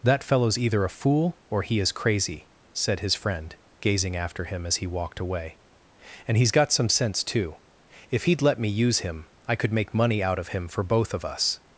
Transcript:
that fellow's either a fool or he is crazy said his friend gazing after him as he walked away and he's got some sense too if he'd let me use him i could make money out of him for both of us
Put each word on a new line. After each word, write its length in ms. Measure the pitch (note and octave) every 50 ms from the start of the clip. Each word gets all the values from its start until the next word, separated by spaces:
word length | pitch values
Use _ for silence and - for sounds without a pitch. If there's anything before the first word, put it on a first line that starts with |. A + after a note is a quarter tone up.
| -
that 200 | A#2+ C3+ C3+ -
fellow's 340 | - C#3 B2+ A#2+ A2+ G2+
either 260 | A#2+ B2 A#2 G#2+ G#2 G2
a 60 | F#2
fool 500 | - - - C#3 C#3+ D3+ D#3+ F3 - _ _ _
or 120 | A2+ G2+
he 180 | F#2+ - A#2 G#2
is 120 | F#2+ -
crazy 580 | - - - A#2 G#2+ G2+ - - E2 D2+ - _ _ _ _ _ _
said 260 | - - - G2+ F2+
his 140 | G#2+ F#2+ -
friend 400 | - - G#2 F#2+ E2 D#2+ E2 - - _ _ _ _
gazing 340 | - A2 G2+ G2 F#2 F#2 F2+
after 300 | F2 F2 F2 - - F2
him 200 | - G2 F2+ E2+
as 120 | F2 -
he 100 | - F#2+
walked 320 | F2 F2 F2 F2 E2+ - -
away 400 | F#2+ F2+ F#2 E2+ D#2+ D#2+ - - _ _ _ _ _ _ _ _ - - - - -
and 100 | - A2+
he's 140 | A2+ B2 A#2
got 200 | - D3+ D3 -
some 180 | - - B2 A2
sense 340 | - - B2+ A2 F#2 - -
too 340 | - - A#2+ F#2+ D#2+ D2+ - _ _ _ _ _ _ - - - -
if 160 | - A#2 -
he'd 180 | F3 F3 D3
let 180 | E3+ E3 C3 A2
me 100 | A2+ G#2+
use 300 | G2+ G#2+ A#2 B2 A2+ -
him 280 | - F2+ E2 D#2 D#2 _ _ _ _
i 80 | - A#2
could 180 | - - A2 A2
make 220 | A2 G#2 - -
money 280 | A2 A#2 A#2+ A2+ G#2 F#2+
out 160 | F#2+ F#2 F2
of 100 | E2+ -
him 200 | - F#2+ F2 E2+
for 140 | - - G2
both 300 | F2 A2+ A2+ A2 - -
of 120 | F2+ -
us 340 | D2+ - - - - - - _ _ _